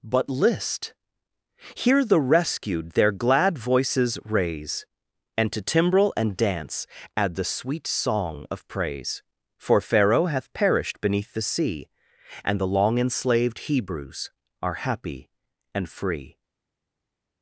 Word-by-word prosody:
But 130 +4 0
list! 135 - 0 0.8
hear 270 +3 +4
the 215 -9 +5
rescued 110 - +1
their 105 - +5
glad 135 - +3
voices 125 0 +1
raise, 85 -8 -2 0.5
And 110 -1 +1
to 110 - -3
timbrel 180 - +4
and 110 -3 0
dance 90 - -2 0.3
add 100 -5 0
the 95 - -2
sweet 135 - -4
song 80 -9 -1
of - - -8
praise, 70 -3 -4 0.4
For - - +4
Pharaoh 110 - +4
hath 135 -7 -3
perished - - +1
beneath 100 0 -1
the 110 - -3
sea, - - -2 0.6
And 100 0 0
the 95 - 0
long 100 +5 +3
enslaved 120 -1 +1
Hebrews 95 - -4 0.3
are - - -2
happy 65 -1 -5 0.4
and 100 -3 -3
free. 85 -7 -6
110 Hz, 125 wpm, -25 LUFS, 95-130 Hz, 0.8 s, the